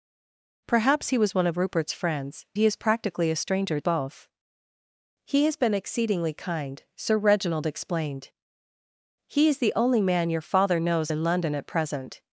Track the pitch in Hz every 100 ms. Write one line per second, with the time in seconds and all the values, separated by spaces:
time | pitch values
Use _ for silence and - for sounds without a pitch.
0 | _ _ _ _ _ _ - 233 226 294
1 | - 254 208 190 175 165 185 170 156 -
2 | 175 151 139 - - 202 214 - 220 -
3 | 196 - 165 160 - 190 190 151 175 165
4 | 135 - - _ _ _ _ _ _ _
5 | _ _ - 277 302 294 233 202 - -
6 | 226 180 165 151 - 165 139 135 _ -
7 | - 220 208 208 180 160 151 - - 170
8 | 151 139 - _ _ _ _ _ _ _
9 | _ _ _ 285 311 277 233 - 247 240
10 | 190 180 170 165 - 190 196 170 170 170
11 | 160 156 165 180 165 147 - 170 156 139
12 | 131 - _